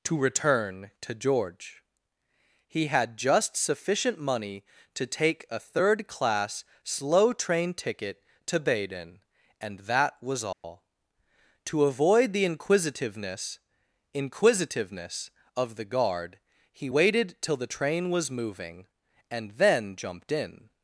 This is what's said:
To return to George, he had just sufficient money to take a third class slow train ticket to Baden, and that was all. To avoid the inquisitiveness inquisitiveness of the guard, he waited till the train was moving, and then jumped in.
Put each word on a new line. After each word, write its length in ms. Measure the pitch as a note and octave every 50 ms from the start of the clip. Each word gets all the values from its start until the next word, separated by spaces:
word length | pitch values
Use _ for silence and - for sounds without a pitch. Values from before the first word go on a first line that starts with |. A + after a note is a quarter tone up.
| _
To 120 | - E3
return 720 | D3+ C3+ C3 - - - D3+ C3+ A#2 G#2+ G2 F#2 F#2+ G2 G2 _ _
to 120 | - - A#2+
George, 720 | A2 A2+ C3+ C#3 B2 G2+ F2 F2+ _ - - - - _ _ _ _ _ _ _ _ _ _ _ _ _ _ _ _ _
he 200 | _ - D#3+ D#3
had 300 | C#3+ D3+ C3+ A#2 A2+ A2+
just 380 | G#2+ A#2+ C3 D#3 G#3 G#3+ - -
sufficient 640 | - - - C#3+ - - - G3+ - - B3+ G#3+
money 460 | E3 D3 C#3 B2+ A#2 G#2+ G2+ G2 G2 _ _ _ - _ _ _
to 100 | - C3+
take 400 | B2 - - D#3 D#3+ D#3+ _ - _
a 80 | A#2 A2
third 480 | - - _ - F3+ G3+ G#3+ G#3 G#3
class 560 | - - - C3+ A#2 G#2+ G#2 G2+ G#2+ - - - _ _ _ _
slow 500 | - - - C#3 C#3 D#3+ F#3+ G#3+ A#3+ A#3+
train 400 | - - - F3 E3 F3 F3 F3
ticket 500 | - - B2 G#2 - G#2+ G2+ F#2+ _ _ _ _ _ _
to 120 | - F3 E3
Baden, 600 | D3 D3 B2 G#2+ G2+ F#2 F#2 F2+ E2+ E2+ F2+ G2 _ _ _ _ _ _ _ _
and 200 | A2 G#2+ G2+ F#2+
that 340 | G2 G#2 A#2 C3 C#3+ C#3 - _
was 220 | A#2+ B2+ C3+ B2 G#2+
all. 400 | G2+ F2+ _ - E2+ F2 _ _ _ _ _ _ _ _ _ _ _ _ _ _ _ _ _ _
To 180 | - - D3+ D3
avoid 480 | C#3+ C3 A#2 D3 F3 G#3 A#3 C4 A3
the 140 | F#3 G3+ F#3+
inquisitiveness 1120 | F3 D#3+ C#3+ - - G3 G3 E3 D3+ B2 - C#3+ A2 G2 A2 G2+ F#2 F#2 - - - - _ _ _ _ _ _ _ _ _ _ _
inquisitiveness 1160 | _ C#3+ C#3 C3 - - G3+ A3+ A#3+ F#3 E3+ - - B2 G#2+ F#2 G2+ F2+ E2+ - - - - - _ _ _ _ _
of 200 | B2 B2+ A#2 A2+
the 80 | A2 A2
guard, 560 | G2 A#2+ B2+ B2 G2+ F2+ F2 F2 - F2+ _ _ _ _ _ _ _
he 180 | _ - D3
waited 520 | C3 B2 D3 F3 G#3+ G3 A#3 A#3 F3+ - _
till 160 | - - D3+
the 160 | B2 B2 - -
train 380 | - C#3+ C#3+ D#3+ E3+ F3+ F3+
was 180 | F3 F3 D#3+ C3
moving, 580 | B2+ A#2+ A#2 A2 F#2+ F2+ F2+ E2+ E2+ F2+ F#2 _ _ _ _ _ _ _ _ _
and 220 | A#2 A#2 A2 G2+ G2+
then 420 | A#2 F#3+ G#3 E3+ B2 G#2+ G2+ F#2+
jumped 360 | F2 - G2 F2+ F2 _ -
in. 380 | D3 D#3 A#2 E2+ E2+ F2 G#2 A2 _ _